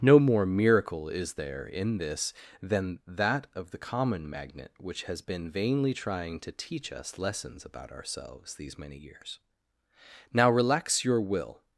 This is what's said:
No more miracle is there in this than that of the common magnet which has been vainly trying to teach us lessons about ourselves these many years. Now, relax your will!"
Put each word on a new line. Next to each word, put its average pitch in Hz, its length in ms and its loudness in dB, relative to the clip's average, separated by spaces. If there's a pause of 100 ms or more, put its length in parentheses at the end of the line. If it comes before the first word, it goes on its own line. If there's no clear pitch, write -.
No 139 180 10
more 120 260 6
miracle 92 640 4
is 87 240 -4
there 69 320 -8
in 104 340 -2
this 78 340 -4 (280)
than 95 440 -2
that 104 480 -2
of - 180 -10
the - 60 -10
common 113 520 -2
magnet 69 480 -12
which - 260 -8
has 87 180 -6
been 85 320 -6
vainly 127 420 0
trying 85 480 -4
to 85 100 -10
teach - 420 -10
us - 260 -12
lessons 90 460 -6
about 64 260 -14
ourselves - 640 -12
these 71 240 -12
many 73 180 -12
years. - 420 -16 (960)
Now, 120 180 6
relax 123 520 2
your 120 180 4
will!" 90 400 -4 (160)